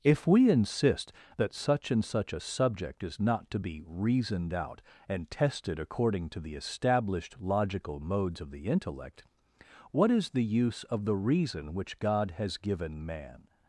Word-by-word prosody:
If 145 +1 +6
we 225 +9 +9
insist 110 - +3 0.2
that - - 0
such 145 -1 0
and 110 -4 +4
such - - -3
a - - -4
subject 110 -9 -2
is - - -8
not 110 +1 0
to 110 - -2
be 85 -6 -7
reasoned 100 -1 0
out - - -5 0.3
and 90 -5 -4
tested 140 - -1
according 95 0 -1
to - - -9
the 80 -2 -10
established 100 - 0
logical 95 -5 -1
modes 90 +1 -2
of 75 - -11
the 70 +1 -12
intellect, - - -3 0.7
what 210 +4 +5
is 225 -7 +3
the 125 -3 +1
use 115 +1 +1
of 115 -4 -4
the 105 -1 +1
reason 100 - 0
which 95 0 -6
God 105 -3 +1
has 95 -1 -4
given 80 -6 -5
man 75 -6 -11
100 Hz, 165 wpm, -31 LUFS, 85-120 Hz, 0.7 s, we